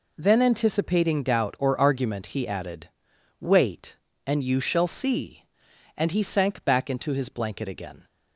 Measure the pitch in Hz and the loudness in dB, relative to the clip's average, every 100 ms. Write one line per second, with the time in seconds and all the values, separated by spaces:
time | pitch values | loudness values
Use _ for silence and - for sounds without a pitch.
0 | _ - 165 226 254 240 220 - - 175 | _ -2 4 6 4 4 2 0 0 2
1 | 165 156 127 117 107 - 139 135 143 127 | 2 0 2 0 0 0 0 4 4 4
2 | 117 101 - 143 113 98 87 82 - _ | -2 -2 -6 -6 -4 -4 -6 -10 -14 _
3 | _ _ _ _ 156 190 117 85 - - | _ _ _ _ 2 4 4 -4 -18 -20
4 | _ _ - 147 127 131 - 170 175 - | _ _ -4 -2 0 0 0 -2 -2 -2
5 | 269 214 90 - _ _ _ _ _ - | -2 -2 -6 -16 _ _ _ _ _ -4
6 | 160 190 196 - 190 - - 127 - 127 | -2 0 -2 0 0 -2 0 0 0 -6
7 | - 139 123 - 113 104 98 90 80 - | -4 -4 -4 -4 -6 -4 -8 -8 -12 -16
8 | _ _ _ | _ _ _